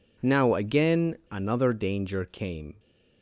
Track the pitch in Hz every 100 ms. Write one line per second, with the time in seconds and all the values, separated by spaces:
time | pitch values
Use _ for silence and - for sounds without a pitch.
0 | _ _ 127 139 127 95 104 135 160 165
1 | 170 - _ 101 98 120 127 110 98 98
2 | 95 95 90 - 98 82 73 - _ _
3 | _ _